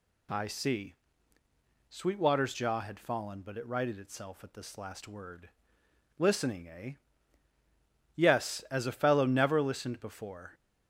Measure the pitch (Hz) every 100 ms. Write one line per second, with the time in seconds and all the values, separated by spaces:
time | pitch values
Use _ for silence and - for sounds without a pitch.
0 | _ _ - 104 107 - 139 113 95 _
1 | _ _ _ _ _ _ _ _ _ -
2 | 180 202 156 143 131 - 120 113 104 101
3 | - 117 104 98 92 101 120 123 127 101
4 | 98 - 98 92 98 - - - 98 92
5 | - 101 92 87 95 _ _ _ _ _
6 | _ - 175 202 135 95 82 82 117 139
7 | _ _ _ _ _ _ _ _ _ _
8 | _ - 165 123 - - - 135 123 -
9 | 147 143 131 131 139 151 139 135 123 120
10 | 107 - 104 90 90 - _ _